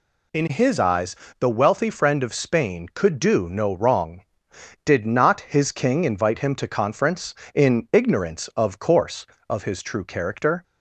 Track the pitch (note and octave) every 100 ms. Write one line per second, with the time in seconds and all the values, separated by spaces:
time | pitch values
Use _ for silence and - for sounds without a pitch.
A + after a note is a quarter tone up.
0 | _ _ _ D#3+ D#3+ C#3 C4 D#3+ F#2 F2
1 | F2+ - - _ B2+ A2+ D3 F#3+ A3 -
2 | D3 D3 A#2+ - - E3 A#2 F2 F2 -
3 | G3 C#3 G3 G#3+ E2+ G2 G#2 F#2 A#2 A2
4 | E2 F2 _ _ _ - - _ - C3+
5 | G#2+ A#2+ C#3 D#3 - C#3+ C#3+ - C3 C#3
6 | D#3+ G2+ A2 A2+ C#3 C3+ A2 - G#2 -
7 | D3 F3 - - - - C#3 A#2 A2+ -
8 | B3 A#2+ E2+ E2 - - G#2+ F#2+ - E3
9 | - - - _ _ A2 - F#2+ - A2
10 | F2+ - F2+ - D3+ E3+ _ _